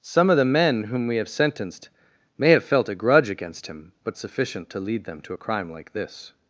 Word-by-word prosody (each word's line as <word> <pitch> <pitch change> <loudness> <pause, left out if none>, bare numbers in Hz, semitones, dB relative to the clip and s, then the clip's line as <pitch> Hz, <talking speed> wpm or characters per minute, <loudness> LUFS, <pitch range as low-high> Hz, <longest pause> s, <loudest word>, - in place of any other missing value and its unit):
Some 170 +3 +2
of 180 - +5
the 135 - +4
men 135 -5 +2
whom 120 +2 -4
we 120 -1 -2
have 110 - -3
sentenced 110 - -3 0.5
may 150 - +3
have 165 - +7
felt 135 -6 +1
a 100 - -5
grudge 125 - +4
against 85 -4 -9
him, 80 +3 -17
but - - -8
sufficient - - -6
to - - -8
lead 105 +1 -5
them 80 -2 -12
to - - -11
a - - -7
crime 105 -6 -5
like 80 -2 -16
this." - - -10
110 Hz, 230 wpm, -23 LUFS, 95-140 Hz, 0.5 s, have